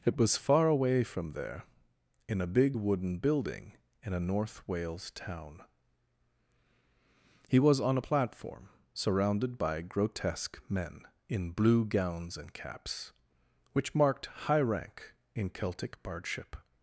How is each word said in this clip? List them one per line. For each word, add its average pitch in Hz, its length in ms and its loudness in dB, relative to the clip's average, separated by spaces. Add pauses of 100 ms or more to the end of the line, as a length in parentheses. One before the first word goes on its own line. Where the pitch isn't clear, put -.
It - 140 2
was 113 180 4
far 160 320 4
away 131 360 4
from 85 280 -6
there, 71 320 -8 (640)
in 101 140 0
a 90 60 0
big 127 300 4
wooden 92 440 0
building 135 580 -2 (240)
in 95 120 -6
a 90 80 -2
North 101 460 -2
Wales 85 440 -6
town. 80 540 -12 (1800)
He 127 100 6
was 139 220 6
on 131 160 2
a 127 60 -2
platform - 680 -4 (240)
surrounded 104 640 2
by 80 260 -2
grotesque 95 840 -2
men 92 380 -4 (220)
in 90 240 -4
blue 113 320 4
gowns 90 520 -2
and 80 160 -14
caps, - 600 -12 (600)
which - 220 -2
marked 147 320 2
high - 340 0
rank 110 540 -2 (220)
in 98 140 -2
Celtic - 520 -6
bardship. - 540 -8 (260)